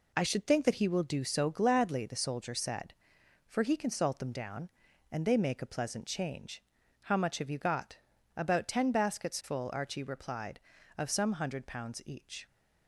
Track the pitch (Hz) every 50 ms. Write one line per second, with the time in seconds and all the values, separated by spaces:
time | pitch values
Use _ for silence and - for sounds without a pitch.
0 | _ _ _ 180 180 - - 208 - - 294 311 - 254 - - 214 185 175 180
1 | 170 139 151 139 131 - - 151 147 156 160 - 208 247 247 254 240 180 143 127
2 | 110 110 120 - - 135 123 123 - - 120 - - - 117 - - - - _
3 | _ _ _ _ _ _ _ _ _ _ - 220 226 233 311 302 - 254 - -
4 | 175 143 131 - 135 127 117 127 113 101 98 110 170 180 _ _ _ _ _ _
5 | _ _ - 156 160 220 247 247 180 139 127 - 131 - - - 120 113 - 117
6 | - - - - 185 160 131 - - - - - _ _ _ _ _ _ _ _
7 | _ - 202 190 185 165 - - 147 135 147 139 - 180 160 139 175 _ - -
8 | _ _ _ _ _ _ _ - 170 160 180 170 - - - 240 254 262 226 220
9 | 208 208 - - - 170 - - - - 151 131 123 123 127 135 139 - - 147
10 | 139 135 135 - - - 127 113 107 101 - - _ - - - - - - -
11 | 156 - - - 208 220 208 151 160 135 131 135 123 - - 123 117 117 117 -
12 | - - 143 - _ _ - - - _ _ _ _ _ _ _ _